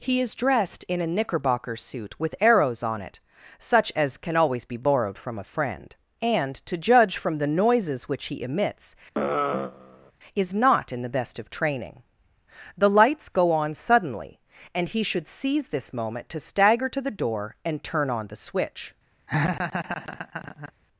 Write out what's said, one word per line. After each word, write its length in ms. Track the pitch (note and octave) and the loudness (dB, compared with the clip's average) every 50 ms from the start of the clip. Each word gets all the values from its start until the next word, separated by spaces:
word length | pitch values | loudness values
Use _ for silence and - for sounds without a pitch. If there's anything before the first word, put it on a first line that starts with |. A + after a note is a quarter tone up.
He 180 | - C4 B3+ B3+ | 0 0 0 2
is 140 | B3+ A3+ - | 0 -2 -2
dressed 500 | - A#3+ C4+ C4+ A#3 G3 F3+ - - - | -2 0 2 2 2 2 0 -2 -4 -2
in 140 | - F3+ F3 | -4 -2 -2
a 60 | E3+ | -2
knickerbocker 680 | E3 E3+ G3+ A3+ - - D3+ C3 C3+ B2 A#2+ - B2+ A#2 | 0 0 -2 -2 0 -2 0 2 0 0 0 -2 -8 -6
suit 420 | - - - - B2 G#2+ G2 - - | -6 -6 -6 -6 -6 -8 -10 -6 -4
with 220 | D#3+ D#3+ - - G#3+ | -4 -4 0 2 4
arrows 420 | A3+ A#3 G3+ D3+ B2+ A#2+ - B2+ | 6 6 6 4 2 0 -2 -2
on 160 | A2+ A2+ G#2 | -2 -2 -4
it 180 | F#2+ D2 - - _ _ _ _ - - - _ | -6 -10 -14 -18 _ _ _ _ -20 -20 -16 _
(such 320 | - - B3 A3+ G#3 - - | -2 4 4 4 4 2 0
as 200 | D#3 D3+ C3+ - | 0 2 2 0
can 200 | - - F3 D#3+ | -4 -4 0 2
always 260 | E3 E3 C#3+ B2+ A#2+ - | 2 2 2 2 -4 -4
be 140 | _ B2 | _ -10
borrowed 400 | A2+ B2+ C#3+ C#3+ B2+ A2+ G2+ F#2+ | 0 2 2 2 2 2 -2 -4
from 200 | - - B2+ A#2 | -8 -10 -8 -8
a 60 | G#2 F#2 | -8 -10
friend), 540 | - - D#3+ D3 B2 F#2+ C#2+ C#2+ - - _ _ _ _ _ | -8 -4 -4 -2 -2 -4 -8 -12 -18 -20 _ _ _ _ _
and, 340 | A3+ A#3 A3+ F3+ C#3 C3+ C3+ | -2 0 0 0 0 -2 -4
to 220 | - _ - F#3 | -6 _ -4 -6
judge 400 | E3+ E3 G#3+ A#3+ B3+ A3 F#3+ - | -2 4 6 8 8 8 6 2
from 220 | - - F#3 D#3+ D3 | -4 -2 -2 -2 0
the 100 | D3 D3 | 0 0
noises 580 | D3+ E3+ G3+ A#3 B3 B3 G3 D#3+ C3+ B2 - | 2 4 4 4 4 2 2 -2 -4 -6 -4
which 200 | - C#3+ - - | -6 -6 -4 -4
he 140 | - D3 - | -8 -6 -6
emits, 540 | - A#2+ C#3 F#3+ G#3 C3 - _ - - - _ - - _ - C#3 C#3+ C#3+ D3 C#3+ C#3 - - C3+ B2+ C3 C3 C3 - - C3 - - _ _ - - _ | -6 -4 -2 -2 -2 -2 -4 _ -10 -10 -10 _ -18 -8 _ -4 -2 -2 0 0 0 -2 -2 -4 -6 -8 -10 -16 -20 -20 -20 -20 -20 -20 _ _ -20 -6 _
is 180 | G3+ F#3+ F3 F#3+ | -2 -2 0 0
not 380 | G#3 A#3+ C4 A#3 C#3+ - - | 2 4 4 4 2 0 -4
in 100 | B2+ B2 B2 | -6 -6 -6
the 120 | A#2+ B2+ | -2 -2
best 240 | C3 A#2+ - - - | -2 -2 -2 -6 -8
of 100 | G#2+ _ | -10 _
training. 540 | - - E3 D3+ C#3+ B2+ G2+ D#2 - - _ _ _ _ _ _ _ _ _ _ _ - - - - | -4 -2 -2 -2 -2 -4 -8 -10 -14 -20 _ _ _ _ _ _ _ _ _ _ _ -20 -20 -20 0
The 140 | - G3 G3+ | 2 4 6
lights 400 | G3+ G#3 G#3+ C4 G3+ - - - | 8 8 6 6 4 -2 -6 -2
go 220 | _ F#3 F3+ E3+ | _ 2 4 4
on 220 | D#3+ D#3 D3+ D3+ D#3 | 4 2 0 -2 -2
suddenly; 680 | - - - A#3 A#3 F#3+ C#3+ A2+ F#2+ D2+ A#1 - _ _ _ _ - - - _ | -4 2 4 4 4 4 0 -6 -6 -10 -12 -16 _ _ _ _ -20 -20 -6 _
and 160 | F3+ F3 E3 | -4 -4 0
he 120 | - A3+ | 0 0
should 260 | G#3+ - - F#3 D#3 | 0 0 0 -2 -4
seize 420 | - - - - C4+ C#4 D4+ C4 - | -4 -8 -4 -2 0 0 0 -2 -2
this 240 | - C3+ - - - | -4 -4 -4 -4 -4
moment 340 | A#2+ A2+ A2 A2+ A#2+ - | -4 -4 -4 -4 -8 -10
to 140 | _ - D#3 | _ -4 -4
stagger 480 | - - - G3 G3 G#3 A#3 A#3 C4 B3+ | -4 -2 2 4 6 6 6 4 0 -4
to 100 | - C#4 | -4 -4
the 160 | A#3+ C4+ G#3+ | -4 -6 -4
door 400 | - D3 A#2 A2+ G#2 G#2 G#2+ - _ _ | -2 -2 -2 0 -2 -4 -6 -10 _ _
and 180 | E3+ D#3 D3 | -4 -4 -4
turn 280 | - - - D#3 C#3+ C3+ | -6 -4 -2 0 0 0
on 180 | B2 A2+ G#2+ | 0 -2 -4
the 80 | G2 G#2+ | -6 -6
switch. 580 | - - - - F#3+ D#3 - _ - - - _ _ _ _ _ _ _ - - D3+ D3 F3+ F3 - F3+ D#3+ - F3 E3 - F3 D#3+ - - - - E3 _ - - - - - D3 C#3+ - _ _ _ _ _ | -8 -8 -4 -2 -2 -2 -2 _ -10 -12 -12 _ _ _ _ _ _ _ -4 -2 0 0 0 -2 -4 -6 -4 -4 -6 -6 -6 -10 -10 -10 -12 -12 -12 -14 _ -12 -12 -12 -12 -16 -16 -16 -18 _ _ _ _ _